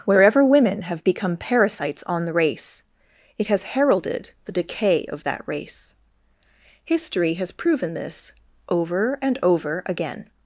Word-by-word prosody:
Wherever 200 +7 +7
women 250 -8 +5
have 170 -2 -7
become 185 -2 0
parasites 205 - +1
on 170 -1 -2
the 165 - -5
race, 165 -3 +2 0.5
it 215 - -2
has 200 -3 +2
heralded 285 - 0
the - - -11
decay - - 0
of - - -9
that - - -4
race. - - -7 0.9
History 310 - 0
has 185 0 -4
proven 290 - -1
this - - -1 0.4
over 180 +10 -1
and 265 -1 0
over 170 -1 +1
again. 185 -3 -6
195 Hz, 140 wpm, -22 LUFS, 170-270 Hz, 0.9 s, Wherever